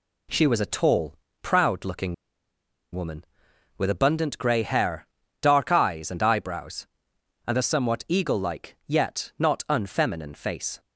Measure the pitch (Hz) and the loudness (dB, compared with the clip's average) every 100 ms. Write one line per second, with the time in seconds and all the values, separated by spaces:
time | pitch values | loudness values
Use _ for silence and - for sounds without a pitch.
0 | _ _ - - 151 110 104 - 160 104 | _ _ -8 0 2 2 -2 2 2 2
1 | 76 - _ _ - 185 151 98 95 90 | 0 -10 _ _ 0 2 2 0 -6 -4
2 | 92 85 _ _ _ _ _ _ _ 90 | -6 -6 _ _ _ _ _ _ _ -8
3 | 85 78 _ _ _ _ _ - 95 92 | -6 -8 _ _ _ _ _ -2 -2 2
4 | 139 160 156 - 123 117 104 127 98 82 | 2 2 -4 -2 0 0 0 0 0 -4
5 | _ _ _ _ 147 143 - 175 110 80 | _ _ _ _ 4 4 4 2 2 -2
6 | 80 87 107 110 - 85 71 - - _ | -8 0 2 2 0 -8 -8 -16 -18 _
7 | _ _ _ _ - 120 - 147 120 117 | _ _ _ _ -2 -2 0 0 0 -2
8 | - 185 151 110 92 82 - _ - 151 | 0 -2 0 0 -2 -6 -14 _ -2 0
9 | 123 - - _ 156 127 - 143 98 - | 0 -4 -12 _ 0 0 -2 -2 0 -2
10 | 147 85 73 71 107 85 - - _ | -2 -2 -8 -8 -8 -6 -8 -12 _